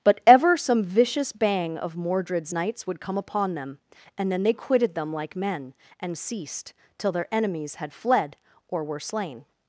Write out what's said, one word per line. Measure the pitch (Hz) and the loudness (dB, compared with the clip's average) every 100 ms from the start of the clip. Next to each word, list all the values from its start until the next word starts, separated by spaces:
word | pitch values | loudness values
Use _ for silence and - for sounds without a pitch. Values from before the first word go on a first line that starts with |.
But | 208 202 | 4 6
ever | - 254 339 339 | 8 10 8 2
some | - 240 | 2 0
vicious | 185 196 240 285 277 | 2 2 2 0 -6
bang | - 214 196 165 160 | -2 0 0 -2 -4
of | 170 | -6
Mordred's | 165 170 185 180 180 151 | -6 -2 -2 -2 -4 -4
knights | 170 175 - - | -4 -4 -6 -10
would | 170 | -8
come | - 190 | -6 -6
upon | 196 208 190 | -4 -4 -2
them, | 160 135 139 _ - - - | -4 -8 -14 _ -20 -18 -6
and | 190 | -2
then | 185 | 0
they | 208 | 0
quitted | 233 - 254 233 170 | 0 0 2 2 -2
them | 156 | -6
like | 156 160 185 | -6 -8 -6
men, | 196 165 131 - _ _ | -6 -6 -10 -18 _ _
and | 180 165 | -10 -8
ceased | - 226 147 - - _ _ - | -8 -8 -10 -12 -14 _ _ -6
till | 202 | -4
their | 175 - | -2 -2
enemies | 220 214 165 147 - | -2 -2 -4 -8 -8
had | 151 | -10
fled | - 233 247 147 - _ _ _ | -6 0 0 0 -12 _ _ _
or | 175 | -6
were | 151 147 | -4 -8
slain. | - 214 180 120 - _ | -6 -6 -6 -10 -18 _